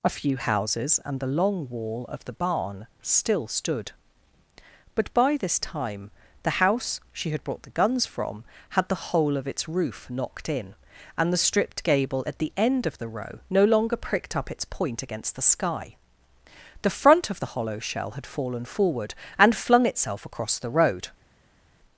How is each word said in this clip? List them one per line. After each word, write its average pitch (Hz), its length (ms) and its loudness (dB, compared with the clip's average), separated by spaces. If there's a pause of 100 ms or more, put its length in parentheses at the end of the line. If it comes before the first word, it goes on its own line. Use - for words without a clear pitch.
A 190 60 4
few 135 280 0
houses 113 680 0
and 135 140 -4
the 131 80 -2
long 170 420 0
wall 117 400 -4
of - 160 -10
the 120 80 -8
barn 113 540 -4 (140)
still 170 460 0
stood; - 440 -4 (1040)
but - 180 -2
by 277 240 4
this - 220 -2
time 104 500 -6 (320)
the - 160 -2
house 208 420 0 (140)
she - 160 -6
had 151 140 -4
brought - 180 -6
the - 80 -18
guns 233 380 0
from 107 360 -6 (260)
had - 200 0
the - 240 -2
whole 147 240 2
of 135 100 -4
its - 220 -6
roof 160 400 -4
knocked 123 400 -6
in, 107 240 -4 (460)
and 165 120 2
the 180 60 2
stripped - 460 0
gable 135 420 2
at - 140 -6
the 156 160 -2
end 247 320 2
of 143 100 -4
the 117 120 -6
row 110 400 -10
no 190 160 6
longer 220 320 4
pricked - 400 -4
up 139 120 -2
its - 140 -8
point 131 400 -4
against 110 320 -8
the 135 60 -8
sky; 143 560 0 (840)
the 202 80 2
front 320 400 6
of 190 120 -6
the 123 120 -6
hollow 110 260 -4
shell 101 320 -6
had 135 140 -10
fallen 123 380 -4
forward 127 520 0 (220)
and 220 160 8
flung 240 320 4
itself 107 400 -2
across - 340 -4
the 120 100 -4
road. 120 400 2 (880)